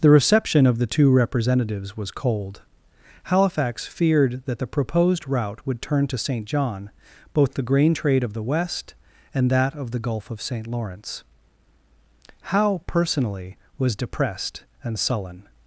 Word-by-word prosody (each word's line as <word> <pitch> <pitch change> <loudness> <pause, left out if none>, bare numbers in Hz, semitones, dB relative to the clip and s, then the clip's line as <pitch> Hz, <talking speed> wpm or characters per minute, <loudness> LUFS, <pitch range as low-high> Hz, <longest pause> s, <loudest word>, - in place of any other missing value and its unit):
The 155 - +8
reception 150 0 +7
of 125 -2 +3
the 120 - +1
two 140 +3 +5
representatives 120 -5 +1
was 105 -3 -6
cold. 105 -6 -4 0.6
Halifax 175 - +1
feared 145 -7 +2
that 125 -3 -4
the 130 - -3
proposed 170 +4 +1
route 120 -2 -3
would 125 -3 -3
turn 140 -2 0
to 130 -1 -4
Saint 120 -3 -3
John 110 -6 -3 0.4
both 140 -3 +3
the 135 - -2
grain 140 +6 +4
trade 135 -4 +2
of 115 -4 -4
the 110 -1 -6
west 165 +8 -3 0.4
and 125 -2 +2
that 130 +3 +2
of 135 -5 -7
the 125 0 -4
Gulf 115 -2 -5
of 110 -4 -8
Saint 115 0 -5
Lawrence. 110 -4 -7 1.2
Howe 200 0 +1
personally 110 - -1 0.2
was 125 -5 +1
depressed - - -4 0.2
and 115 -3 -5
sullen. 95 -5 -3
125 Hz, 155 wpm, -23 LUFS, 110-145 Hz, 1.2 s, The